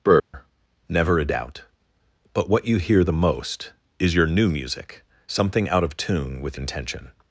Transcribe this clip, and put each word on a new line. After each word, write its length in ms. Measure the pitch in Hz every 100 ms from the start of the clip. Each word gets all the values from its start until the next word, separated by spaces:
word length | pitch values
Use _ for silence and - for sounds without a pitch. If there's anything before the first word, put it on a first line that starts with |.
BURR 380 | 101 80 - - _ _ _ _ -
Never 300 | 85 85 85
a 60 |
doubt. 380 | 71 60 60 - - _ _ _ _ _ _
But 160 | - -
what 160 | 110
you 120 | 117 110
hear 260 | 85 101
the 100 | 87
most 600 | 80 85 62 - - - _ _ _
Is 160 | 92
your 100 | 85
new 240 | 80 87 110
music, 540 | 76 64 - - - _ _ -
something 420 | - 101 113 95
out 140 | 90
of 120 | 85
tune 460 | - - 90 67 65
With 160 | 71
intention. 580 | - 67 73 60 - 60 _ _